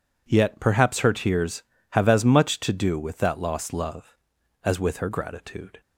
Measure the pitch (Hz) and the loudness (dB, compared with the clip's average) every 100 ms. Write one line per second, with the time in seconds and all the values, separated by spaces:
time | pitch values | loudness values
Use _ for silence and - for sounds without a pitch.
0 | _ _ _ 107 107 _ 117 104 127 - | _ _ _ 2 2 _ 0 2 0 2
1 | 120 104 104 90 85 - _ _ _ - | 0 0 0 0 -2 -6 _ _ _ 2
2 | 104 113 120 143 151 - - 95 98 78 | 4 4 6 4 2 -4 -4 -2 -2 -2
3 | 78 - 92 80 85 78 - 87 80 80 | -6 -2 -2 -2 -4 -6 -6 -6 -6 -8
4 | _ _ _ _ _ _ 98 92 90 - | _ _ _ _ _ _ -4 0 -2 -2
5 | 92 107 - 85 - - 92 - _ | -6 -6 -8 -12 -14 -16 -16 -20 _